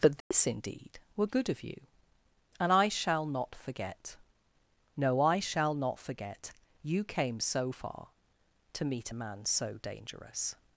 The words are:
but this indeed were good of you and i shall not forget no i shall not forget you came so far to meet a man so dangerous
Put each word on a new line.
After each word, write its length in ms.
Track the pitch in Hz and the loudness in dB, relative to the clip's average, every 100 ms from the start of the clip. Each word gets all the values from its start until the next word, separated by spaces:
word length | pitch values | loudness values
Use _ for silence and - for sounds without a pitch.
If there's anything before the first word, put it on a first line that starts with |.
but 160 | 151 143 | 6 6
this 300 | _ - - | _ 4 4
indeed 500 | 113 107 - - - _ | 0 -8 -10 -16 -20 _
were 120 | - 208 | -2 0
good 200 | 254 247 | 2 0
of 120 | 156 | -4
you 180 | 120 - - _ _ _ _ _ _ - | -6 -12 -16 _ _ _ _ _ _ -4
and 140 | 175 | 4
i 160 | 185 208 | 6 6
shall 380 | - - 160 156 | 2 0 0 0
not 260 | 135 123 | -2 -4
forget 640 | - - 127 95 - - - - _ _ _ _ _ _ - | -8 -10 -6 -8 -8 -14 -16 -20 _ _ _ _ _ _ 0
no 240 | 139 127 | 2 6
i 180 | 151 185 | 6 4
shall 360 | - 165 151 | 0 0 2
not 240 | 147 127 - | 2 -2 -4
forget 540 | - 98 101 - - - _ _ | -10 -8 -10 -10 -14 -16 _ _
you 220 | 147 180 | -2 -2
came 360 | 214 - 131 113 | -2 -2 -2 0
so 320 | - 135 127 | -2 0 -2
far 380 | 127 - - - _ _ _ _ _ _ | -4 -8 -10 -14 _ _ _ _ _ _
to 100 | - | -4
meet 260 | 147 123 - | -2 -2 -6
a 60 | |
man 320 | 117 113 101 110 | -8 -8 -6 -2
so 320 | - 110 107 | 0 -2 -6
dangerous 760 | 104 107 107 - - - - - _ | -10 -10 -12 -14 -10 -6 -6 -8 _